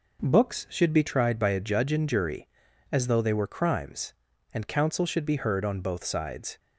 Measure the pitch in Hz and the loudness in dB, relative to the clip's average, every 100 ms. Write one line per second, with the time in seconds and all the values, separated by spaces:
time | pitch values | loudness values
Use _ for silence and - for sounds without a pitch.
0 | _ _ 135 160 254 - - - 156 156 | _ _ 4 4 4 -4 -10 0 2 4
1 | 151 139 120 113 104 95 107 104 135 156 | 2 0 2 2 0 0 0 0 2 0
2 | 151 117 82 69 - _ _ _ _ 139 | 2 0 0 -4 -12 _ _ _ _ -2
3 | 123 117 110 107 101 - 170 110 69 - | 2 2 2 0 -2 0 0 0 -4 -10
4 | - _ _ _ _ 117 107 147 156 - | -12 _ _ _ _ -8 -4 0 0 0
5 | 175 165 151 151 113 98 101 98 95 87 | -2 -2 -2 -2 0 0 0 -2 -2 -4
6 | - 90 78 62 - - _ | -4 -4 -4 -8 -12 -14 _